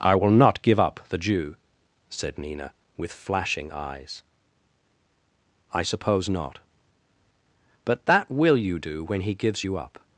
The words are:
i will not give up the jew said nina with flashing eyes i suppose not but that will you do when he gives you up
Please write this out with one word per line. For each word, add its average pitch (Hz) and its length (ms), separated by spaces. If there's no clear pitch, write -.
i 95 120
will 101 160
not 117 320
give 107 160
up 82 200
the 90 100
jew 85 360
said - 280
nina 73 340
with 82 160
flashing 90 580
eyes 69 520
i 85 120
suppose 95 440
not 85 300
but 120 220
that 190 220
will 147 280
you 95 220
do 78 240
when 95 180
he 101 140
gives 107 280
you 95 160
up - 220